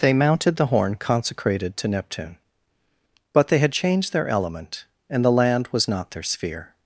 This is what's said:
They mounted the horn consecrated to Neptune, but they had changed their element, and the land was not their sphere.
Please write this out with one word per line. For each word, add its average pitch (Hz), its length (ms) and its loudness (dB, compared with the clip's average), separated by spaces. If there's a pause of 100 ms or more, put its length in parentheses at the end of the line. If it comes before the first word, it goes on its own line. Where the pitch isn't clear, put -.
They 135 120 4
mounted 151 420 2
the 160 100 2
horn 104 300 2
consecrated 98 800 -2
to - 100 -4
Neptune, 87 520 -6 (920)
but 147 160 4
they 156 100 2
had 147 120 2
changed 185 400 -2
their 160 160 -2
element, 85 580 -4 (260)
and 127 120 0
the 123 80 6
land 123 360 2
was 120 200 -2
not 95 220 -4
their - 140 -12
sphere. 80 500 -8 (120)